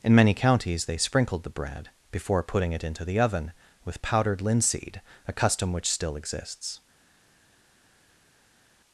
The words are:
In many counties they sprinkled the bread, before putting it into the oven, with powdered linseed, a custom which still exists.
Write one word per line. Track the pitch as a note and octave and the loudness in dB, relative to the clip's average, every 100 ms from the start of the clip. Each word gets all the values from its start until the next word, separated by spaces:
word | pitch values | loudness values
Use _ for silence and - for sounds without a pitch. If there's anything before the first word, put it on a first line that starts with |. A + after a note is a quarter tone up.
In | A#2 | 8
many | A2+ A2 | 8 8
counties | G2 B2+ B2 F#2 E2+ | 6 4 4 2 -4
they | - E2 | -4 -4
sprinkled | - C3+ B2 F2 | 0 0 0 -2
the | D2 | -6
bread, | C#2+ C#2+ C2+ - _ _ | -8 -8 -10 -16 _ _
before | F2+ - F#2+ | -8 0 -2
putting | - G2+ F2 | 0 0 0
it | E2 | -2
into | D#2+ D#2+ | -6 -6
the | E2+ G2+ | -4 0
oven, | A#2+ F#2 D#2 - - _ | 0 0 -6 -12 -20 _
with | - - | -12 -8
powdered | - A2+ G#2+ F#2+ | 0 0 0 -2
linseed, | G2+ A#2 A2 - - G2 - - - | 0 2 2 -2 -8 -16 -18 -14 -10
a | |
custom | - A2 - F#2+ | 0 0 0 -2
which | F2 - | -2 -2
still | - E2+ | -2 -4
exists. | D2 - D#2 - - - - _ _ _ _ _ _ _ _ _ _ _ _ _ _ _ _ _ _ _ _ _ | -6 -8 -10 -10 -12 -12 -12 _ _ _ _ _ _ _ _ _ _ _ _ _ _ _ _ _ _ _ _ _